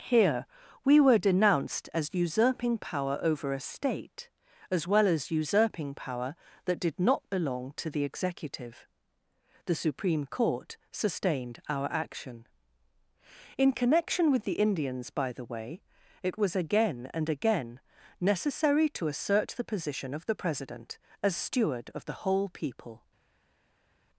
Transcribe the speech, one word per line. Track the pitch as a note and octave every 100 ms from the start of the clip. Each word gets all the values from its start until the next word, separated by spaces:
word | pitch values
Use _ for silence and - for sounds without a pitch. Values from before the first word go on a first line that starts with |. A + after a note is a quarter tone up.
Here | - A#3+ F#3 B2 - - - -
we | C4+ D4
were | C4+ A3+
denounced | G3 F#3 G#3 D3+ C#3+ - -
as | D#3+ D3
usurping | F3+ F3 G#3+ A#3+ B3 A#3+ A#3
power | - D3+ C#3 C#3
over | D#3+ D#3 C#3
a | C3+
State | - - C#4 D#3+ - - - _ _ _ -
as | F3 F3
well | G#3
as | G#3 D#3+ -
usurping | D#3+ D3+ G3+ A3 - C#3+
power | C#3 - B2 B2+ E3+ - -
that | - F3+
did | F3 D3+
not | F#3 C4 _
belong | F#3+ D3+ B2+ B2+
to | - D#3+
the | D3
executive. | C#3+ - F#3 F3 D3 - A#2+ - - _ _ _ _ _ _ _
The | -
Supreme | E3 D#3+ - F#3+ D#3+
Court | C#3+ - G#3+ B2+ - - _
sustained | - G#3 - F#3+ C#3 B2 A#2+ -
our | C#3 C#3+
action. | D#3+ D#3 - C3 A#2 A2+ _ _ _ _ _ _ _ - - - -
In | C4+
connection | - A#3+ D#4+ - - D#4+
with | C4
the | G#3 -
Indians, | G#3+ F3+ C#3 B2+ B2
by | - C3
the | B2
way, | A#2+ A#2 A2+ F3+ _ _ _ _
it | F#3 -
was | G3
again | F#3+ E3 G#3 A3 B2 B2
and | E3 D#3
again | D3 A3 F#3+ A#2 A#2+ _ _ - _
necessary | F3+ F#3+ D4 - D4 D4 D#4
to | - D#3
assert | C#3+ - G3+ -
the | - -
position | G3+ D3+ - C3
of | D3
the | -
President | G#3 F3+ C#3+ C3+ A#2 A2+ - _ -
as | G3+
steward | F3 - B3+ F#3+ B2 -
of | C#3+
the | - -
whole | F#3+ F#3+ G3
people. | - D3 - A#2+ A2 _ _ _ _ _ _ _ _ _ _ _